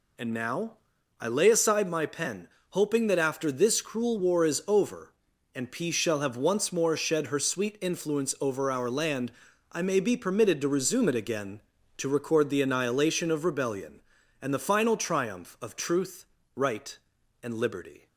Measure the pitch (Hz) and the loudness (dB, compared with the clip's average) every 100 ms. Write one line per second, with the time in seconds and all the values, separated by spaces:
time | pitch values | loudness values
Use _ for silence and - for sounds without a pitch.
0 | _ - 120 113 113 139 226 - _ _ | _ -8 -6 -4 -2 -4 -6 -10 _ _
1 | _ _ 117 123 202 220 - 214 190 165 | _ _ -4 4 6 6 4 2 0 -2
2 | 151 - 156 98 87 _ _ 185 208 233 | -4 -4 -8 -8 -14 _ _ 0 2 2
3 | 220 175 160 - 160 131 214 - - 220 | 2 2 2 0 -4 2 4 2 -4 -4
4 | 240 220 180 175 160 139 - 208 143 87 | -2 0 2 4 4 2 2 2 2 -4
5 | 80 _ _ _ _ 135 123 - 170 156 | -16 _ _ _ _ -10 -10 -6 -4 0
6 | 170 147 143 120 147 202 - 175 165 156 | 0 0 0 0 0 0 -2 0 0 0
7 | - 156 139 143 - 175 208 208 185 170 | 0 -2 0 -2 -2 -2 -4 -4 -6 -4
8 | 147 143 135 - 139 127 135 131 123 131 | -2 -2 -2 -2 -2 0 -2 -2 -2 -2
9 | 160 135 120 - - _ _ 165 185 190 | -2 -2 -4 -8 -20 _ _ -6 0 2
10 | 190 240 185 196 214 151 139 143 123 240 | 2 -2 0 2 4 4 2 0 2 2
11 | 202 123 107 107 101 104 _ _ _ - | 2 0 -2 -6 -6 -14 _ _ _ -8
12 | 139 139 - 160 147 139 135 127 123 127 | 0 0 4 4 4 2 2 2 0 2
13 | 156 - 170 160 170 143 123 101 78 - | 2 2 -2 0 0 0 -2 -4 -10 -18
14 | _ _ _ _ 131 139 - 208 233 220 | _ _ _ _ -4 -2 2 2 2 0
15 | - 160 117 92 87 - 113 - - 175 | 0 -2 -2 -8 -14 -12 -12 -8 0 0
16 | 185 - - _ _ - 135 107 - - | 0 -10 -20 _ _ -2 -2 -2 -10 -20
17 | _ _ _ _ 120 113 117 98 80 71 | _ _ _ _ -10 -4 -4 -4 -14 -20
18 | _ | _